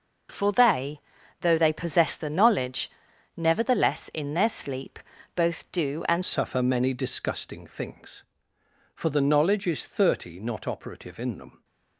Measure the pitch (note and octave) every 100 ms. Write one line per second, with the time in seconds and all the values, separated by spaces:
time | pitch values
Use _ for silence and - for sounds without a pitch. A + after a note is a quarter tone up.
0 | _ _ - - G3+ G3+ A#3+ C#3 C#3 D3
1 | _ _ - _ E3+ E3 D#3+ D#3 E3+ F3+
2 | D#3+ - D3+ D#3 A3+ E3+ B2+ - - _
3 | _ _ _ - E3 E3 - A#3 C3 D3
4 | - - C#3+ D#3 A3 - - C3 - -
5 | - - - - E3+ E3 - F3 C#3+ C#3+
6 | - F3 F3+ - A#2+ B2+ B2+ B2+ B2+ B2+
7 | B2+ - - - - F2 F2 - B2+ -
8 | - - _ _ _ _ _ _ _ -
9 | E3 C#3 C#3 D3 E3+ G#3 F3+ D3+ - -
10 | F#3+ A#2+ F2+ E2+ A2+ G#2+ C3+ G#2 A#2 F2+
11 | F2 - B2+ D#2+ C2 _ _ _ _